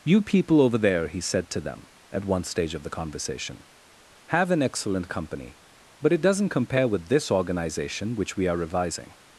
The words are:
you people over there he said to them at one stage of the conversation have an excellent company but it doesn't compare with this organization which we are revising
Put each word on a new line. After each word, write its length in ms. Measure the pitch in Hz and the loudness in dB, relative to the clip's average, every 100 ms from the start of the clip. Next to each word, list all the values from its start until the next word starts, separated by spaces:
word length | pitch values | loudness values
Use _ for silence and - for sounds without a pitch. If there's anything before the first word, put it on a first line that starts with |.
you 180 | 151 208 | 4 2
people 400 | 202 190 - 156 | 4 2 6 6
over 160 | 131 113 | 6 4
there 300 | 104 90 78 | 4 2 0
he 140 | 90 | -4
said 280 | - 95 82 | -2 -2 -2
to 100 | 101 | -6
them 280 | 76 55 - - - | -6 -10 -16 -20 -8
at 140 | 98 | -6
one 180 | 98 92 | 0 0
stage 300 | 85 - 82 | 0 -4 -4
of 100 | 80 | -6
the 60 | 76 | -8
conversation 720 | - 82 71 - 64 - - - - - - - - - | -8 -8 -8 -8 -8 -10 -12 -20 -20 -20 -20 -20 -20 -2
have 220 | 165 185 | 0 2
an 120 | 175 | 2
excellent 480 | 127 - 107 92 87 | 0 -2 -2 -2 -2
company 500 | - 80 73 62 - - - - - | -8 -6 -10 -12 -18 -20 -20 -20 -2
but 100 | 147 | 0
it 100 | 170 | 4
doesn't 280 | 180 196 196 | 2 2 0
compare 400 | 143 120 131 127 | 0 0 2 2
with 200 | 98 85 | 0 2
this 220 | 147 - | 0 2
organization 880 | 98 90 90 82 78 71 - 101 117 | 0 2 -2 -4 -4 -6 -6 -6 -2
which 200 | 90 - | -4 0
we 120 | 90 | 0
are 80 | 85 | 0
revising 600 | 82 90 90 - 60 - - | -2 -2 -2 -4 -12 -20 -20